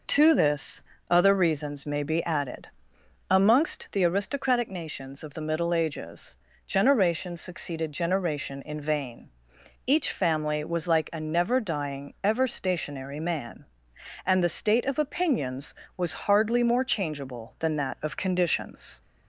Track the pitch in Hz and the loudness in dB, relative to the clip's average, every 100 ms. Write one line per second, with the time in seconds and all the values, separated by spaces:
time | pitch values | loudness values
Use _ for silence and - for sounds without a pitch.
0 | - - 311 262 151 147 - - - - | 0 4 6 6 4 4 2 0 -4 -20
1 | _ 180 190 196 170 160 151 143 147 147 | _ 4 4 4 2 2 -2 -4 -2 -2
2 | 147 160 170 156 135 - - - _ _ | 0 -2 0 -2 -2 -8 -14 -20 _ _
3 | _ _ _ 190 196 247 330 - - 202 | _ _ _ 4 6 6 4 -2 -4 0
4 | 175 185 - 277 - 240 233 185 160 - | 2 2 -2 -2 0 0 0 -6 -8 -8
5 | 135 139 151 156 156 156 170 170 160 151 | -10 -10 -8 -6 -2 0 2 2 0 -2
6 | 85 87 - - _ _ - 190 226 262 | -10 -8 -10 -12 _ _ -4 2 4 4
7 | 180 165 180 170 - 175 - 165 156 - | 2 0 -6 -4 -4 -4 -4 -2 -4 -2
8 | 170 190 180 147 - 139 - 151 147 151 | 0 0 0 -2 -4 -8 -6 -6 0 -2
9 | 131 117 - _ _ _ - _ - 302 | -2 -12 -20 _ _ _ -20 _ -2 0
10 | - - 175 156 151 151 - 165 170 160 | 0 0 0 2 0 -2 -2 -2 2 0
11 | 156 160 156 165 180 254 202 147 143 139 | 0 -6 -2 0 2 0 0 -2 -4 -6
12 | 143 - 196 220 254 - 185 175 - 143 | -10 -2 -2 0 -2 0 -2 -2 -4 -6
13 | 135 147 165 160 117 - - _ _ - | -8 -4 -2 -4 -6 -14 -20 _ _ -20
14 | - - - 185 175 - - 226 - 277 | -18 -8 0 2 4 2 2 2 2 -2
15 | 294 - 349 208 127 127 - - - - | -2 0 0 2 0 -4 -6 -8 -18 -4
16 | 175 - - 202 214 240 233 240 254 - | -2 -2 2 4 4 2 2 2 0 -2
17 | 165 151 135 123 113 _ 160 151 135 - | -2 -4 -8 -8 -12 _ 0 0 -2 -4
18 | 151 - 190 180 170 - - - - - | -6 -2 -2 2 2 0 -4 -4 -4 -6
19 | _ _ | _ _